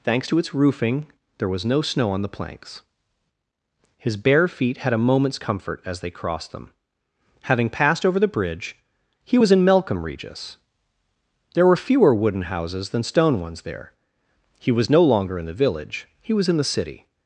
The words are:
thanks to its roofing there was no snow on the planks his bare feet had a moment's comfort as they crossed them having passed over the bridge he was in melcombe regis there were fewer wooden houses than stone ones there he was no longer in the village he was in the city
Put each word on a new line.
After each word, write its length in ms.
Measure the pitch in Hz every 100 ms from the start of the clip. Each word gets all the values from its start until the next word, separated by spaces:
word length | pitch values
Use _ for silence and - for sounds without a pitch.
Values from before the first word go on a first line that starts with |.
thanks 240 | - 120 -
to 100 | 160
its 160 | 165
roofing 540 | 139 143 135 117 135 151 _ _ _
there 100 | 101
was 160 | 92
no 160 | 107 139
snow 300 | 156 - 110
on 100 | 95
the 80 | 101
planks 540 | - 82 - - - _ _ _ _ _ _ _ _ _ _ _ _
his 180 | 123 104
bare 320 | 131 143 180
feet 300 | - 123 -
had 160 | 131
a 140 | 113 120
moment's 300 | 135 139 -
comfort 460 | - 101 - 76
as 180 | 92 90
they 100 | 90
crossed 400 | - 90 80 -
them 180 | - 60 _ _ _ _ _ _ _
having 260 | - 120 117
passed 360 | - 147 165 190
over 140 | 185
the 80 | 202
bridge 500 | 117 90 85 - - _ _ _ _
he 160 | _ 247
was 120 | 214
in 140 | 190
melcombe 380 | 180 190 180 92
regis 560 | 80 67 - - - - _ _ _ _ _ _ _ _ _
there 100 | 170
were 120 | 180 175
fewer 380 | - 269 180
wooden 280 | 110 107 95
houses 480 | 90 92 85 92 95
than 120 | 120
stone 380 | 117 170 160 113
ones 220 | 85 85
there 300 | - 58 58 _ _ _ _ _ _ _
he 120 | -
was 200 | 117 117
no 120 | 151
longer 360 | 170 110 92 92
in 80 | 82
the 80 |
village 520 | 90 139 80 76 - - _
he 140 | -
was 140 | 220 190
in 100 | 165
the 140 | 135
city 340 | - 78 67 _ _